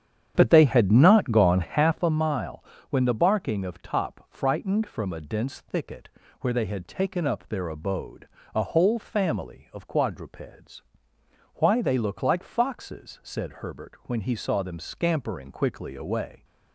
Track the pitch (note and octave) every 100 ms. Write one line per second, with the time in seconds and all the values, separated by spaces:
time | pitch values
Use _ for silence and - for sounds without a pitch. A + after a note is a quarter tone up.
0 | _ _ _ - B2+ D#3+ D3 B2+ F#2+ A2+
1 | E3 A3 - A2 F2+ F#2 - - D#3+ -
2 | E3+ D#3 D#3 C#3 A#2 A#2 - - _ C3+
3 | B2 A2+ F3 G#3 - G#2 F#2 - - C#3
4 | F2+ - - - C3 D#3 G3 G#3 G#3+ -
5 | F#2 E2 D2+ G#2+ C3 - _ F3 - B1+
6 | - _ - _ B2+ A#2+ G#2 G2 F2+ -
7 | F#3+ F3+ D#3 A2 - G2+ F2 D#2 F2+ F#2+
8 | B1 A#1 - _ - A2 G#2 D#3+ F#3+ A3+
9 | - G#3+ F#3 G#2+ C2 A#1 - G2+ - D#3
10 | B2 E2 D#2+ - - - - - _ _
11 | _ _ _ _ _ - E3+ A#3+ E3 B2+
12 | G#2+ - B2+ F3+ - - B3+ - - -
13 | - - - - F2 - F#2 D2 D#2 -
14 | - A#2+ G#2 A#2 - G#2+ F#2 E2+ - -
15 | E3+ D#3+ D3 D2 C2+ - C3+ - D#2 C2+
16 | D#2 A2+ E2+ - _ _ _